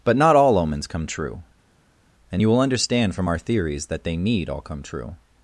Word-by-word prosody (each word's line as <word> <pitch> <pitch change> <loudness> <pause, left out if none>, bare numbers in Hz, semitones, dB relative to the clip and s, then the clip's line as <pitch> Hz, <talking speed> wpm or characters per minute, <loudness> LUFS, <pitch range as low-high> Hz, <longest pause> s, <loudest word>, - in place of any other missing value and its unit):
But 120 0 +3
not 160 +2 +6
all 140 -6 +6
omens 75 -4 -2
come 80 -2 -7
true, - - -8 0.9
and 95 +4 0
you 110 - +4
will 115 +3 +4
understand 120 -6 +1
from 90 -3 -3
our 85 -1 -1
theories 80 -8 -3
that - - -8
they 85 -1 -4
need 95 -1 -1
all - - -7
come 75 -3 -12
true. - - -12
95 Hz, 210 wpm, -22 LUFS, 80-120 Hz, 0.9 s, not